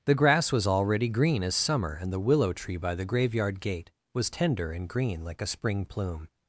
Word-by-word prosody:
The 145 - +5
grass 145 +2 +6
was 120 -7 +1
already 105 +4 +2
green 135 - +2
as 90 0 -1
summer 75 - +1
and 95 +1 -5
the 95 0 -3
willow 130 -3 +3
tree 95 -2 -7
by 90 +1 -3
the 95 +2 -5
graveyard 115 -3 0
gate 95 -2 -6 0.2
was 120 -2 0
tender 120 - -1
and 90 +2 -7
green 105 -8 -3
like 85 +3 -10
a 105 - -1
spring 100 -4 -3
plume. 85 -5 -7
100 Hz, 215 wpm, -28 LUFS, 90-125 Hz, 0.2 s, grass